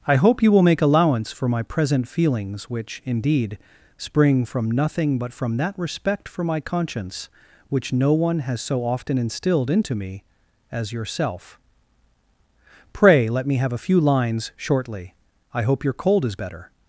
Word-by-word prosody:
I 145 - +5
hope 225 - +5
you 220 -1 +6
will 200 -2 +7
make 170 -3 +5
allowance 150 -6 +3
for 130 - -4
my 120 -1 0
present 140 -1 -1
feelings 115 - -2
which, 115 -2 -8
indeed, 120 -4 -1 0.4
spring 140 -4 +3
from 115 -1 -3
nothing 145 +1 0
but 125 0 -6
from 120 -2 -4
that 180 +9 -3
respect 190 +4 -4
for 175 - -7
my 160 -2 -1
conscience 135 - -6 0.4
which 135 -2 -3
no 135 +3 +3
one 165 +2 +1
has 125 -6 -5
so 130 -4 -3
often 125 +3 -2
instilled 135 +5 -1
into 190 -3 +1
me 95 -3 -8 0.5
as 115 -3 -5
yourself. 115 -4 -6 1.3
Pray 155 - +7
let 130 +2 -2
me 140 -1 0
have 130 0 -1
a - - -3
few 185 +8 +2
lines 125 -7 +1
shortly. 115 - -3 0.4
I 120 - -2
hope 135 +4 0
your 140 -2 0
cold 195 +3 +1
is 110 -5 -4
better. 90 -4 -11
130 Hz, 165 wpm, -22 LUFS, 115-155 Hz, 1.3 s, will